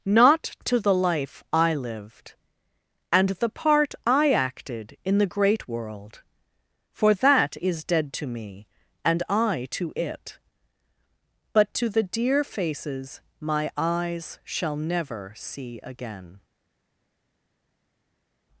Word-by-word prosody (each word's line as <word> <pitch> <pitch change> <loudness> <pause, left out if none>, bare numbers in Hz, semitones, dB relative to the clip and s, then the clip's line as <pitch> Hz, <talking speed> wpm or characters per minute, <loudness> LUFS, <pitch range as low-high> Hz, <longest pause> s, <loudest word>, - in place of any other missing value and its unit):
Not 245 +10 +6
to 245 -1 +2
the 200 -3 +3
life 175 -6 -1
I 165 0 +4
lived, 115 -5 -9 0.8
and 190 +1 +6
the 195 +5 -1
part 300 +3 +2
I 280 +4 +5
acted 125 - -2
in 195 +2 +2
the 205 - +4
great 205 +3 +1
world, 110 -3 -9 0.7
for 215 0 +4
that 260 - +4
is 175 -4 -1
dead 155 -5 0
to 145 - -4
me 105 -4 -9 0.4
and 165 +1 +2
I 200 - +1
to 170 -3 -3
it; - - -6 1.1
but 210 -2 +4
to 235 -1 +1
the 220 0 +1
dear 250 +9 +1
faces 145 - -5 0.2
my 150 0 -2
eyes 170 0 -2
shall 155 -4 -3
never 150 - -4
see 120 -1 -7
again. 105 -8 -11
165 Hz, 115 wpm, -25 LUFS, 130-210 Hz, 1.1 s, Not